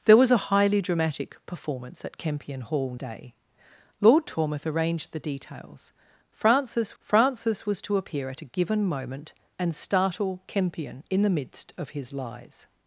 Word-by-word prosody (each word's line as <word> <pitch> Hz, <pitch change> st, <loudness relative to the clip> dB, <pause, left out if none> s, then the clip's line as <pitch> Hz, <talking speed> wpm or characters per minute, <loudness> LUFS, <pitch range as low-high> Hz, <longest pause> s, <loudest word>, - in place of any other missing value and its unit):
There 215 Hz, 0 st, +12 dB
was 255 Hz, +1 st, +7 dB
a 240 Hz, -5 st, +4 dB
highly 200 Hz, +1 st, +5 dB
dramatic 160 Hz, -6 st, -1 dB
performance 135 Hz, -8 st, -7 dB
at -, -, -9 dB
Kempion 145 Hz, -4 st, -5 dB
Hall 135 Hz, -1 st, -2 dB
day. 125 Hz, -1 st, -10 dB, 0.7 s
Lord 265 Hz, +10 st, +8 dB
Tormouth 150 Hz, -2 st, -2 dB
arranged 165 Hz, +1 st, -1 dB
the 160 Hz, -, -5 dB
details. 135 Hz, -, -7 dB, 0.4 s
Francis 235 Hz, -1 st, +2 dB
francis 225 Hz, -2 st, +2 dB
was 205 Hz, -3 st, -1 dB
to 205 Hz, -, 0 dB
appear 145 Hz, -8 st, -3 dB
at 135 Hz, +5 st, -10 dB
a 155 Hz, -, -11 dB
given 200 Hz, -, 0 dB
moment, 140 Hz, -2 st, -5 dB, 0.2 s
and 175 Hz, -2 st, 0 dB
startle 190 Hz, +2 st, 0 dB
Kempion 170 Hz, -8 st, -3 dB
in 190 Hz, +1 st, +3 dB
the 200 Hz, -4 st, +3 dB
midst 140 Hz, -4 st, -7 dB
of 170 Hz, -7 st, -7 dB
his 140 Hz, -3 st, -7 dB
lies. 125 Hz, -3 st, -8 dB
165 Hz, 155 wpm, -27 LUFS, 140-200 Hz, 0.7 s, There